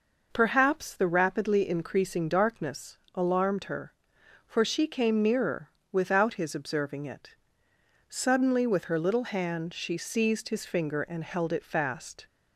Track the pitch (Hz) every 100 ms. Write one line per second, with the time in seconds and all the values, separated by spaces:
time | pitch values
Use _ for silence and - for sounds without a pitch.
0 | _ _ _ - 226 262 269 302 - -
1 | 185 175 185 226 214 202 - 170 160 190
2 | 190 185 160 180 220 - 151 131 - -
3 | _ - 180 185 190 196 - 147 135 _
4 | _ _ - - _ 233 220 - 311 -
5 | 226 220 214 254 190 - - _ _ 190
6 | 180 190 226 - 160 156 - 151 143 139
7 | 143 113 - - _ _ _ _ _ _
8 | _ - 262 262 262 247 247 185 - 165
9 | 170 233 240 196 175 170 165 - - 170
10 | - 226 220 220 - 214 - 180 151 147
11 | - 170 156 180 165 165 - 170 139 120
12 | - - - _ _